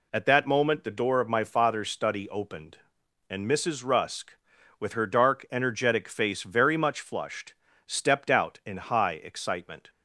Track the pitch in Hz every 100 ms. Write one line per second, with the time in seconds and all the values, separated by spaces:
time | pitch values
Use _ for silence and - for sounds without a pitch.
0 | _ 110 - 143 139 139 147 156 - 101
1 | 123 127 113 113 107 123 117 110 101 -
2 | 110 104 98 101 101 85 80 - _ _
3 | _ _ _ 98 104 147 180 139 127 123
4 | 80 - - _ _ _ _ _ 104 117
5 | 110 120 127 131 - 127 127 110 127 113
6 | - - 107 95 98 113 135 160 151 -
7 | - 104 73 - - _ _ _ - -
8 | 143 139 - 127 82 - - 92 - 120
9 | 92 80 87 - - 90 90 78 - _